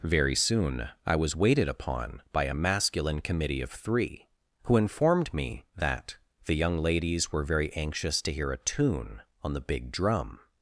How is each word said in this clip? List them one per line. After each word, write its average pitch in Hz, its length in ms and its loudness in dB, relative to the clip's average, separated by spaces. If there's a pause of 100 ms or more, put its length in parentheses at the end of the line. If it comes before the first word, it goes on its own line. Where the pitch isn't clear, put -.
Very 73 320 4
soon 71 540 0 (160)
I 85 100 2
was 78 200 0
waited 107 320 4
upon 60 540 -6 (100)
by 73 140 0
a 67 80 -2
masculine 78 680 0
committee 73 420 -2
of 62 100 -6
three, - 580 -4 (340)
who 120 140 4
informed 156 560 2
me 76 320 -4 (100)
that 69 420 -4 (280)
"the 82 100 2
young 82 240 2
ladies 85 520 0
were 78 120 0
very 78 300 0
anxious 78 480 -2
to 82 100 -4
hear 73 200 -2
a 65 60 -4
tune 65 640 -2 (200)
on 73 120 -4
the 71 60 -2
big 64 300 -4
drum." 90 500 -2 (220)